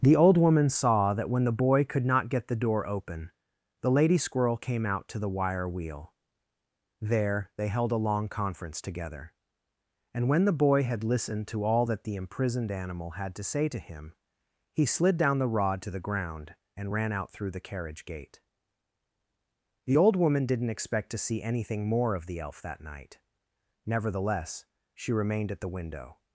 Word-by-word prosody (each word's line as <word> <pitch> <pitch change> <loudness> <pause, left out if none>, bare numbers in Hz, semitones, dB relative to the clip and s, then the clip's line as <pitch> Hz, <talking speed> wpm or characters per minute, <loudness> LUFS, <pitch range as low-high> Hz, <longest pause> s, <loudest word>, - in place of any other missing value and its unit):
The 140 +4 +10
old 175 +5 +9
woman 160 -4 +6
saw 110 -7 +4
that 115 +2 -3
when 125 0 +2
the 120 - +2
boy 130 +4 +4
could 135 -2 -2
not 130 -2 +3
get 125 -3 -2
the 120 - -2
door 110 -2 0
open, 90 -5 -7 0.5
the 125 - +2
lady 155 +6 +6
squirrel 125 -5 0
came 120 -1 -3
out 100 -3 -2
to 110 - -6
the 105 -1 -3
wire 95 -1 -2
wheel. 80 -5 -9 0.9
There 105 -2 -1
they 105 0 -3
held 120 +3 -1
a 115 -2 +1
long 105 -1 0
conference 95 -6 -5
together. 80 -4 -10 0.8
And 120 0 -1
when 160 +8 +4
the 205 - +4
boy 140 -2 +5
had 120 -5 -2
listened 110 -2 -2
to 110 -2 -4
all 115 +3 +3
that 115 -3 -3
the 105 -2 -5
imprisoned 115 +4 -3
animal 90 -3 -7
had 95 +1 -7
to 100 - -8
say 150 +7 0
to 125 - -7
him, 80 -2 -14 0.6
he 150 - +2
slid 170 +8 +3
down 140 -5 +3
the 130 -2 +1
rod 100 -4 0
to 105 - -7
the 95 0 -7
ground, 85 -6 -6 0.2
and 100 0 -6
ran 110 +1 -1
out 95 -3 -5
through 100 -2 -6
the 95 0 -9
carriage 85 -6 -9
gate. - - -13 1.5
The 135 +3 +4
old 190 +5 +7
woman 145 -6 +3
didn't 125 -2 -1
expect 110 -1 -3
to 115 - -5
see 110 +1 -3
anything 110 -2 -3
more 115 -2 +1
of 85 -2 -9
the 90 -2 -8
elf 75 -3 -10
that - - -10
night, 75 -4 -16 0.7
nevertheless, 105 -5 -3 0.3
she 120 - -4
remained 105 -1 -1
at 100 - -10
the 95 - -5
window. 80 -8 -10
110 Hz, 185 wpm, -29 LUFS, 95-125 Hz, 1.5 s, The